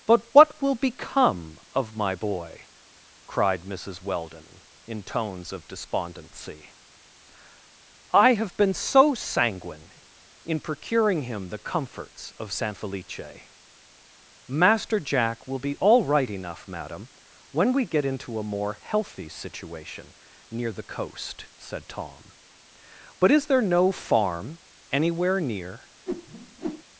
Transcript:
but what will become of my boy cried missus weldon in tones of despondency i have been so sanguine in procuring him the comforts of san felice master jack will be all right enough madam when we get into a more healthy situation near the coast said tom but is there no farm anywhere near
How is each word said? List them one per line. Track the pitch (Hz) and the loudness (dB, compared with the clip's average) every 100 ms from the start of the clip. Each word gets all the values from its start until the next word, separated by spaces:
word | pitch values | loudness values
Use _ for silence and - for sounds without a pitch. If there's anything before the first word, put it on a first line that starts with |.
but | - 233 - | 6 4 8
what | 277 311 - | 10 10 6
will | 277 247 | -2 0
become | 262 - - 277 240 92 80 76 - | -2 -2 -2 4 4 2 -8 -14 -4
of | 135 110 110 | -4 -4 -2
my | 101 | -2
boy | 92 104 95 82 80 - - - - - - - | 0 -2 -4 -6 -14 -20 -20 -20 -20 -20 -20 -6
cried | - 98 92 92 | 2 2 2 -4
missus | 95 - 87 | -10 -10 -10
weldon | 95 90 82 82 80 90 - - - | -4 -4 -6 -14 -20 -20 -20 -20 -12
in | 110 | -12
tones | 95 131 110 92 90 | -6 -4 -4 -6 -10
of | 95 - | -12 -12
despondency | 92 - 101 87 87 76 - - 78 - - - - - - - - - - - - - - - | -14 -4 -4 -4 -10 -18 -16 -14 -14 -18 -20 -20 -20 -20 -20 -20 -20 -20 -20 -20 -20 -20 -20 2
i | 190 240 214 | 6 8 6
have | 202 - | 0 2
been | 196 | 2
so | 190 - 269 302 254 | 2 4 6 6 2
sanguine | - 165 120 92 90 78 80 - - - - - - | -4 0 0 -2 -10 -12 -16 -20 -20 -20 -20 -16 -4
in | 156 | -4
procuring | - 151 - 226 214 175 | -4 -8 -2 2 2 0
him | 123 107 92 | -4 -6 -6
the | 104 | -8
comforts | - 165 131 - 78 - - - | -4 -4 -4 -10 -14 -14 -18 -12
of | 107 | -10
san | - 110 98 | -4 -6 -4
felice | 101 98 92 - 76 73 - - - - - - - - - - - | -6 -8 -8 -12 -12 -16 -20 -20 -20 -20 -20 -20 -20 -20 -20 -20 -6
master | 143 185 220 - 214 | 2 4 4 0 -4
jack | 143 135 113 113 - | 0 0 0 -2 -6
will | 131 | -6
be | 143 139 | -4 2
all | 196 240 | 4 6
right | 143 143 120 | 4 0 0
enough | 98 90 85 - | -6 -8 -10 -10
madam | 87 76 82 117 - - - - | -10 -8 -10 -14 -20 -20 -20 -6
when | 139 220 | 0 2
we | 262 | 2
get | 208 151 139 | 0 0 0
into | 135 - 110 | -4 -6 -6
a | |
more | 107 101 101 104 | -4 -2 -2 -6
healthy | - 214 202 - 80 | -2 -2 -2 -10 -12
situation | - 92 - 85 80 78 - 71 - - - - | -10 -12 -12 -12 -12 -12 -16 -18 -20 -20 -20 -10
near | 113 117 | -6 -4
the | 107 | -6
coast | - - 85 - - - - - | -10 -8 -8 -8 -12 -12 -18 -20
said | - 87 - | -10 -10 -10
tom | - 76 - - - - - - - - - - - | -10 -10 -14 -20 -20 -20 -20 -20 -20 -20 -20 -20 2
but | 202 | 4
is | 302 - | 4 4
there | 262 | 2
no | 208 175 185 | 4 4 4
farm | - - 117 98 85 104 165 - - - | 0 2 2 4 -2 -8 -12 -20 -20 -4
anywhere | 139 165 165 180 190 | 0 0 0 0 0
near | 143 101 90 107 - - - - - - - - 320 - - | 0 -4 -6 -12 -18 -16 -10 -10 -10 -20 -20 -10 -8 -8 -18